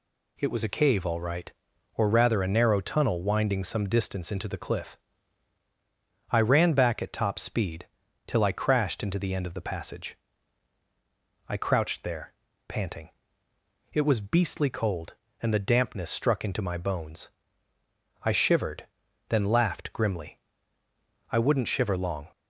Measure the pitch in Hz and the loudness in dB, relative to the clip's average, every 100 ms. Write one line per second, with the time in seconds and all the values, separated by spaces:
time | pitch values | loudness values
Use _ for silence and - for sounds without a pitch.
0 | _ _ _ _ 139 110 104 - 139 104 | _ _ _ _ -2 0 -2 2 2 2
1 | 85 85 85 87 - _ _ _ _ - | 0 -2 -4 -6 -8 _ _ _ _ 0
2 | 104 113 120 107 95 104 117 101 - 151 | 4 6 4 2 2 4 4 2 0 0
3 | 135 87 92 107 107 95 92 107 101 113 | 0 0 0 0 0 0 0 0 2 2
4 | - 95 85 98 98 95 - 104 - - | 0 -4 -4 -4 -4 -8 -4 -4 -4 -18
5 | _ _ _ _ _ _ _ _ _ _ | _ _ _ _ _ _ _ _ _ _
6 | _ _ _ 117 110 143 175 135 123 110 | _ _ _ 2 4 4 4 4 2 0
7 | 95 - 107 - - - 92 82 - _ | -6 -2 -2 -2 -2 -2 -2 -4 -14 _
8 | _ _ - 120 104 - - 131 98 - | _ _ -4 0 0 0 2 2 0 -2
9 | 101 95 95 95 90 87 - 90 - 82 | -4 -2 -2 -2 -4 -6 -6 -6 -6 -8
10 | - - _ _ _ _ _ _ _ _ | -12 -16 _ _ _ _ _ _ _ _
11 | _ _ _ _ - 101 - 123 110 - | _ _ _ _ -8 -6 2 2 0 -4
12 | 90 80 76 _ _ _ - 107 90 - | -6 -8 -10 _ _ _ -8 -6 -6 -8
13 | 76 _ _ _ _ _ _ _ _ 151 | -14 _ _ _ _ _ _ _ _ -2
14 | 147 120 101 170 175 - 143 - 110 87 | 2 0 2 2 2 0 -2 0 -2 -2
15 | 82 - _ _ 113 107 95 120 127 101 | -6 -16 _ _ 0 0 2 2 2 -4
16 | 85 - 127 107 104 95 92 87 95 90 | -4 0 0 0 -2 -4 -4 -2 -2 -4
17 | 80 80 - _ _ _ _ _ _ _ | -6 -10 -10 _ _ _ _ _ _ _
18 | _ _ 113 107 - 170 87 76 - _ | _ _ 0 2 2 2 0 -8 -16 _
19 | _ _ _ 110 101 117 107 - - - | _ _ _ 0 2 2 2 -2 -10 -2
20 | 110 87 76 - _ _ _ _ _ _ | -2 -2 -8 -16 _ _ _ _ _ _
21 | _ _ _ 117 120 139 120 - 107 92 | _ _ _ 0 2 2 0 0 0 0
22 | 90 76 78 _ | -2 -4 -10 _